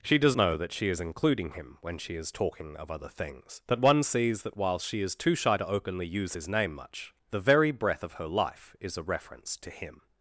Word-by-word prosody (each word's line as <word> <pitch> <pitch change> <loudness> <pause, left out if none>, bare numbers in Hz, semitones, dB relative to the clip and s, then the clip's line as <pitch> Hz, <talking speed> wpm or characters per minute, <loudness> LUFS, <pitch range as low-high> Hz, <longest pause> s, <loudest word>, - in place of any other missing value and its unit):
She 150 - +6
does 145 -3 +6
know 90 -8 +4
that 85 +2 -6
she 105 - -1
is 90 -2 -1
including 90 - 0
him - - -14
when 85 0 -8
she 85 - -7
is 80 -1 -6
talking 75 -1 -5
of 80 +3 -12
other 80 -2 -9
things, 70 -4 -10
that 120 0 +1
one 145 +2 +8
sees 120 -6 +1
that - - -8
while 95 -3 0
she 110 - -4
is 95 -2 -2
too 170 +1 +2
shy 105 -9 +3
to 100 - -4
openly 95 -2 -3
use 95 0 -4
his 85 -1 -8
name 100 -5 +1
much, 70 - -12 0.2
the 105 - -3
very 150 +8 +7
breath 125 - -1
of - - -9
her - - -8
life - - -2
is - - -7
a - - -6
reference - - -5
to - - -14
him. - - -12
95 Hz, 240 wpm, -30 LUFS, 85-120 Hz, 0.2 s, one